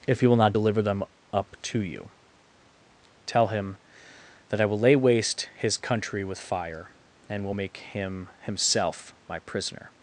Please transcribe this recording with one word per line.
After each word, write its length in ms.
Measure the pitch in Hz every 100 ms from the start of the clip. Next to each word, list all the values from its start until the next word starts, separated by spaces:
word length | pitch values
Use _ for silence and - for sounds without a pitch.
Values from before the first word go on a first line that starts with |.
| -
If 120 | 123
he 80 | 123
will 80 | 120
not 180 | 107
deliver 320 | 107 107 107
them 200 | 104 98 - _ _
up 240 | 98 - -
to 180 | - 120
you, 280 | 92 57 50 _ _ _ _ _ _ _ _ _ _ _ -
tell 200 | 120 107
him 300 | 107 98 98 _ - - - - - _
that 100 | 107
I 40 |
will 140 | 107 104
lay 160 | 120
waste 520 | 143 127 117 107 - - -
his 200 | 113 -
country 460 | - - - 104
with 160 | 95 92
fire, 520 | - 92 85 80 85 - _ _ -
and 140 | 104
will 120 | 98
make 280 | 101 98 - -
him 360 | 104 95 95 92 -
himself 720 | - 98 - 113 87 - - - -
my 100 | 85
prisoner." 500 | - 98 - - - _